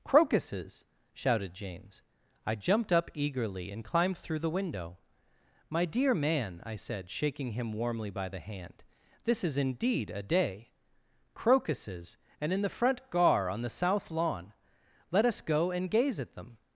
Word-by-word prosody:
"Crocuses," 295 +4 +3 0.3
shouted 110 -9 0
James. 95 -3 -10 0.4
I 110 - 0
jumped 200 - +2
up 170 0 +4
eagerly 115 - -3
and 110 +3 -8
climbed 170 +10 +2
through 160 -2 -4
the 165 +1 0
window. 155 - -4 0.7
"My 165 +3 +2
dear 255 - +2
man," 145 - 0
I 110 -1 -6
said, 95 -2 -5
shaking 140 +4 -2
him 115 0 -3
warmly 115 -1 -2
by 95 -1 -4
the 95 0 -8
hand, 95 -2 -11 0.4
"this 235 -3 +4
is 150 -5 +1
indeed 135 - 0
a 100 0 -6
day. 115 - 0 0.6
Crocuses! 125 - +2 0.2
And 150 +3 0
in 195 +2 +1
the 200 - +1
front 255 +4 +1
gar 175 - +5
on 100 +5 -3
the 120 - -2
South 185 - +1
Lawn! 160 - -2 0.6
Let 205 +6 +5
us 240 -4 +3
go 160 +3 +1
and 180 0 -2
gaze 240 - +3
at 130 - -6
them." 115 0 -14
140 Hz, 160 wpm, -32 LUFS, -, 0.7 s, gar